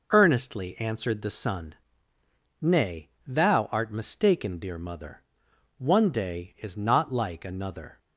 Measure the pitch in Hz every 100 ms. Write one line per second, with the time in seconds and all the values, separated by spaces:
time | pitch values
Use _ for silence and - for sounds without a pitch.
0 | _ 214 190 123 - 104 90 - 113 110
1 | 123 107 104 - 120 92 80 - _ _
2 | _ _ _ _ _ _ 156 175 101 82
3 | - _ - 131 185 151 107 107 110 107
4 | - - 208 180 104 87 92 85 87 85
5 | - - _ _ _ _ _ _ 131 202
6 | 214 120 95 87 87 _ 104 104 104 131
7 | 160 127 101 85 90 92 95 85 - -
8 | _